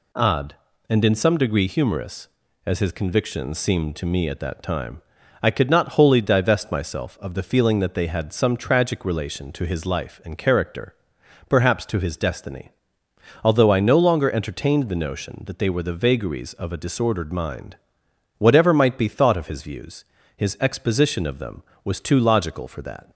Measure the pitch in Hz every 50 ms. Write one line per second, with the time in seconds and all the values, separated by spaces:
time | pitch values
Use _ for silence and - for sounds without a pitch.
0 | _ _ _ 123 120 110 85 73 71 73 - _ _ _ _ _ _ _ 113 110
1 | 107 110 110 110 - 160 170 156 135 113 107 104 95 92 - 160 147 117 85 69
2 | 58 - - - - _ _ _ _ _ _ _ _ 98 92 82 104 90 - -
3 | 104 92 87 107 - - - 78 64 67 80 - - - 95 85 80 76 73 -
4 | 90 87 87 90 85 76 69 - 73 67 - - - - 85 76 62 57 62 80
5 | _ _ _ _ _ _ _ _ - 113 - - 131 123 160 170 151 - - -
6 | 151 143 131 123 104 98 101 95 92 113 107 98 - - - 71 - - - 73
7 | 62 - - - - 95 85 95 92 - - 127 117 113 110 101 95 87 - 95
8 | 87 80 87 85 80 80 - - - 123 123 120 - - 135 127 127 123 117 -
9 | - 92 85 80 73 73 - - 71 69 - - 92 82 95 82 80 92 90 82
10 | 73 - - - _ 82 78 - - 135 127 107 - - - 62 57 - _ _
11 | _ _ _ _ _ _ - - - _ 143 127 120 127 113 - - - - 98
12 | 90 87 80 - - 92 87 - - - 67 64 - - _ _ _ _ _ _
13 | _ _ _ _ _ - - - - 113 110 117 113 104 98 95 101 110 135 170
14 | 175 175 165 156 139 135 - 113 101 - 90 - - 139 147 147 135 104 92 85
15 | 78 71 67 - - - - - - - 90 - 104 95 87 90 82 87 87 85
16 | 113 120 131 120 104 85 73 64 62 62 - - - 85 87 78 87 87 - -
17 | 117 117 107 90 82 76 87 87 82 78 65 53 - - - _ _ _ _ _
18 | _ _ _ _ _ _ _ _ 104 113 127 156 165 180 165 147 139 127 123 -
19 | 117 104 - - 143 123 107 90 76 - 76 65 - 73 71 62 - - - -
20 | - _ _ _ _ _ _ _ 107 98 - - 131 135 - - _ 117 110 123
21 | 147 143 - - 85 73 67 69 69 57 50 - _ _ _ _ _ 101 92 -
22 | _ - 147 131 117 113 110 107 87 82 - - 64 64 - - 67 67 50 -
23 | - _ _